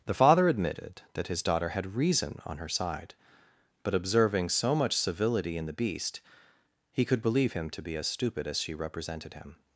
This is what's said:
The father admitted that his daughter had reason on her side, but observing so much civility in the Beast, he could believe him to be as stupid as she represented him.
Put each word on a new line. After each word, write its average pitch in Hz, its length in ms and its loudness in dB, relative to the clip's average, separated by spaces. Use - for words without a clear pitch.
The 107 80 -2
father 165 380 8
admitted 98 540 -2
that 90 120 -4
his 87 160 -4
daughter 85 280 2
had 95 240 -4
reason 139 500 0
on 76 140 -8
her 82 100 -8
side, 82 460 -4
but 95 120 0
observing 98 540 2
so 123 260 0
much 143 220 0
civility 92 600 0
in 80 100 -4
the 78 60 -6
Beast, - 480 -4
he 127 120 2
could 117 180 2
believe 120 320 2
him 80 180 -2
to - 100 -10
be 80 140 -6
as 78 120 -4
stupid 92 400 -2
as 73 120 -4
she - 140 -6
represented 80 600 -6
him. 76 240 -16